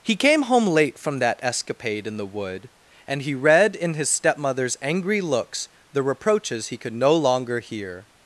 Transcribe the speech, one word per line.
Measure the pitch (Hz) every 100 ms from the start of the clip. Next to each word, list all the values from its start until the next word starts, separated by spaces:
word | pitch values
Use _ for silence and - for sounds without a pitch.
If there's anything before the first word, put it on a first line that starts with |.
He | -
came | 214 277 311
home | 247 247 214
late | 156 147 -
from | 156 139
that | 120 -
escapade | 131 - - - 117 107 104
in | 107
the |
wood, | 98 104 95 95 - _ _ -
and | - 139
he | 135
read | 135 147 160 214
in | - 170
his | 156 139
stepmother's | - 160 135 143 131 127 -
angry | 135 180 180 208
looks | 175 123 98 - - _ _
the | 139
reproaches | 135 131 214 214 - 117 -
he | 123
could | 123
no | 113 135
longer | 165 139 127 120 120
hear. | - 110 95 90 107 _